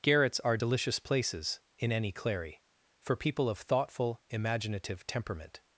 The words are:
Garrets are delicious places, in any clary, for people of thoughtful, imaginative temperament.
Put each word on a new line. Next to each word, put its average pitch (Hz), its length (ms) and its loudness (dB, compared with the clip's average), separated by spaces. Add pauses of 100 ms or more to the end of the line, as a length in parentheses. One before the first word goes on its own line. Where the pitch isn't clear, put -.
Garrets 143 360 4
are 117 180 2
delicious 120 460 0
places, 104 580 -2 (180)
in 117 140 0
any 110 220 0
clary, 87 500 -4 (360)
for - 180 0
people 139 320 0
of 101 100 -2
thoughtful, 127 680 0
imaginative 107 760 -2
temperament. 90 560 -6 (160)